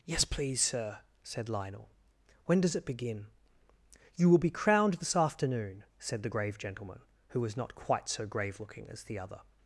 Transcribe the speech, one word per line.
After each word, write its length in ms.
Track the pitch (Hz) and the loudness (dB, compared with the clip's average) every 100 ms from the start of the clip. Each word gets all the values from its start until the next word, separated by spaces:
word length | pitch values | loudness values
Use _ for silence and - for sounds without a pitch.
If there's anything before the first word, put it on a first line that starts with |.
"Yes, 220 | - 165 | -4 -2
please, 340 | - - 139 127 | 0 0 -2 0
sir," 420 | - 123 107 101 _ _ | 0 0 -4 -10 _ _
said 240 | - - 113 | -10 -8 -4
Lionel, 440 | 107 98 104 107 _ _ _ _ _ | -4 -6 -10 -18 _ _ _ _ _
"when 140 | - 180 | 2 4
does 160 | 180 | 4
it 120 | 175 - | 0 -4
begin?" 400 | 120 120 107 104 _ _ _ _ _ _ - - | -6 -6 -8 -12 _ _ _ _ _ _ -20 -16
"You 160 | - 175 | 4 8
will 80 | 170 | 8
be 100 | 165 | 6
crowned 460 | - 214 208 208 | 2 4 6 4
this 200 | 175 160 | 2 0
afternoon," 680 | 180 156 - 139 123 101 98 - _ | 2 2 2 -2 0 -4 -10 -20 _
said 240 | - 117 | -8 -4
the 120 | 110 | -2
grave 240 | 110 104 104 | -2 -2 -4
gentleman 440 | 104 92 98 - _ _ _ | -10 -10 -12 -14 _ _ _
who 120 | 127 | -2
was 160 | 117 110 | -2 -4
not 160 | 117 | -8
quite 340 | - - 120 - | -10 0 0 0
so 200 | - 107 | -6 -4
grave 320 | 113 101 - | -4 -4 -6
looking 280 | 104 - 107 | -14 -14 -14
as 160 | 113 | -16
the 120 | - 104 | -10 -10
other. 240 | 95 - - _ | -8 -14 -20 _